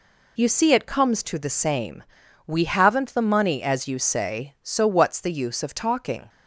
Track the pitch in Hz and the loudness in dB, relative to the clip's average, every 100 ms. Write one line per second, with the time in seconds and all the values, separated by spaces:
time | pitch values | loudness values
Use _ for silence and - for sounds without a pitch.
0 | _ _ _ - 233 - 320 269 - - | _ _ _ 0 0 4 4 4 2 0
1 | 254 220 - 160 143 - 156 139 104 - | 2 0 -4 -6 -4 -2 -2 -2 -4 -12
2 | - _ _ _ - 160 160 196 190 247 | -20 _ _ _ -6 -2 0 4 4 4
3 | 262 247 220 208 196 139 139 135 - 127 | -2 -2 2 2 2 -2 -2 -4 -4 -4
4 | - 120 104 110 139 _ - - 220 180 | -2 -2 -4 -6 -10 _ -8 0 2 4
5 | 151 - 180 156 120 - 147 - 226 247 | 2 0 -6 -4 -4 -4 -8 -6 -6 -6
6 | - 123 - _ | -6 -8 -10 _